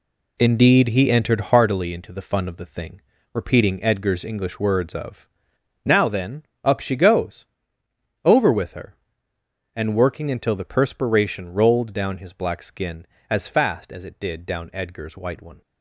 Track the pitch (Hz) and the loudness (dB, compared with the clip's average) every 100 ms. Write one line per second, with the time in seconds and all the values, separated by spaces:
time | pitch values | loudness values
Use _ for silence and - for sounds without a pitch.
0 | _ _ _ _ 120 113 123 127 120 117 | _ _ _ _ 2 6 6 6 4 2
1 | 135 120 110 110 - 123 113 95 87 85 | 4 2 2 -2 4 4 4 0 -4 -8
2 | 87 92 - 98 92 90 90 - 82 - | -10 -14 -4 -4 -4 -8 -12 -10 -12 -14
3 | _ _ _ 117 - 123 104 92 110 101 | _ _ _ -8 2 2 2 0 -2 0
4 | 98 90 - 110 92 - 101 95 85 - | -2 -2 -6 -8 -8 -4 -2 -2 -4 -8
5 | - - _ _ _ _ _ _ - 185 | -10 -16 _ _ _ _ _ _ 0 2
6 | 139 101 92 143 _ _ 131 139 - 131 | 2 -2 -6 -12 _ _ -2 -2 -4 2
7 | 185 220 107 - _ _ _ _ _ _ | 4 4 -2 -14 _ _ _ _ _ _
8 | _ _ 156 247 214 107 87 - - _ | _ _ 4 4 4 0 -4 -10 -18 _
9 | _ _ _ _ _ _ _ 113 110 107 | _ _ _ _ _ _ _ -4 -2 2
10 | 131 - 151 127 - 98 90 - 135 - | 2 2 -6 -4 -4 -4 -2 -2 -2 -2
11 | 123 110 104 - 87 92 113 120 113 101 | 2 2 2 -6 -8 2 4 4 -2 -4
12 | 98 90 90 - 90 85 - - 90 80 | -6 -6 -12 -6 -6 -6 -12 -8 -8 -8
13 | - _ _ 107 - 156 127 85 - 90 | -18 _ _ -4 0 -2 -2 -6 -14 -14
14 | 90 - 95 82 87 87 82 95 92 90 | -14 -8 -8 -8 -8 -8 -8 -8 -10 -10
15 | 78 - 90 82 85 76 _ _ | -14 -10 -10 -10 -16 -20 _ _